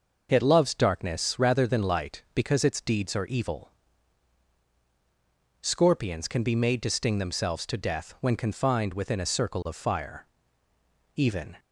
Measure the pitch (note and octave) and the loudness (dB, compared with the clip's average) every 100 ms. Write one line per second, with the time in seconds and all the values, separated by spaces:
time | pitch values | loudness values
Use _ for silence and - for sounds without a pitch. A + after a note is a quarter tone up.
0 | _ _ _ B2+ B2 E3 C#3+ - A2+ F2+ | _ _ _ 4 6 6 4 2 2 2
1 | F2+ E2 - - B2 B2+ B2 A#2 G2 E2+ | -4 -4 -4 2 2 4 2 2 2 0
2 | D2 - _ - - C#3 C#3+ - - G#2+ | -2 -14 _ -4 0 2 2 0 -2 -2
3 | F#2+ G#2+ F#2 B2+ G2+ D2 - _ _ _ | -2 -4 -2 -4 -2 -6 -10 _ _ _
4 | _ _ _ _ _ _ _ _ _ _ | _ _ _ _ _ _ _ _ _ _
5 | _ _ _ _ _ _ - - F3 E3+ | _ _ _ _ _ _ -6 4 4 4
6 | G2 E2 - B2+ A#2 A#2 A#2+ B2 A#2 - | -2 -6 -4 -2 0 2 2 0 -2 -2
7 | A#2+ G#2 F#2 - F#2 E2 - A2 F#2+ D#2+ | 0 0 -2 -2 -2 -4 -6 -6 -4 -6
8 | - - C3 A2+ A2+ - C3+ B2 G#2 F2+ | -8 -4 -2 0 -2 0 0 0 -2 -4
9 | F#2+ G#2 F2 - A2+ F#2+ E2 - A#2 F2+ | -4 -2 -2 -2 -2 -4 -6 -6 -4 -4
10 | C#2 - _ _ _ _ _ _ _ _ | -6 -14 _ _ _ _ _ _ _ _
11 | _ - C3 F#2+ C#2+ - _ | _ 0 0 0 -10 -16 _